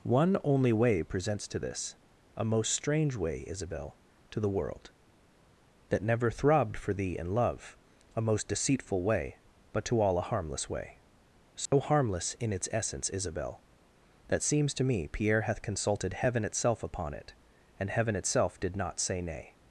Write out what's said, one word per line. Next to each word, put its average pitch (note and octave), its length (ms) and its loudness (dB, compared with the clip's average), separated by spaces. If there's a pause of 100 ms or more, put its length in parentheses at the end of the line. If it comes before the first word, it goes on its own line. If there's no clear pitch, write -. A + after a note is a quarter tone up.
One D3+ 400 4
only C3+ 300 4
way G#2+ 300 4
presents G2+ 460 -4
to G2+ 100 -4
this; - 360 -6 (400)
a G#2+ 80 -4
most A2 300 2
strange D3 420 0
way, E2 300 -2
Isabel; E2 540 -8 (320)
to - 80 -4
the G#2 100 2
world, F2 400 -4 (1000)
that G2+ 120 2
never A#2 300 2
throbbed C3+ 440 2
for - 160 -4
thee F#2+ 280 -2
in F2 160 -2
love, G2+ 420 -2 (380)
a A2+ 60 0
most A2 260 0
deceitful G2+ 560 0
way; F2+ 340 0 (340)
but G#2+ 140 -2
to A#2 160 2
all F#2+ 160 4
a F2 100 0
harmless E2 400 -4
way; - 340 -8 (540)
so - 240 2
harmless B2+ 600 2
in A2+ 120 0
its F#2 200 -2
essence, - 400 -2
Isabel, E2 520 -6 (640)
that, F2 140 2
seems D3 320 2
to - 100 0
me, A2+ 240 0
Pierre G#2+ 340 2
hath G#2+ 200 -4
consulted G2 540 -2
heaven B2 300 0
itself A2+ 360 0
upon E2 320 -6
it, - 220 -14 (420)
and G2+ 140 -2
heaven A2 240 0
itself F#2+ 440 0
did F#2 160 -4
not F#2+ 240 -4
say F2+ 220 -2
Nay. D#2+ 380 -10 (100)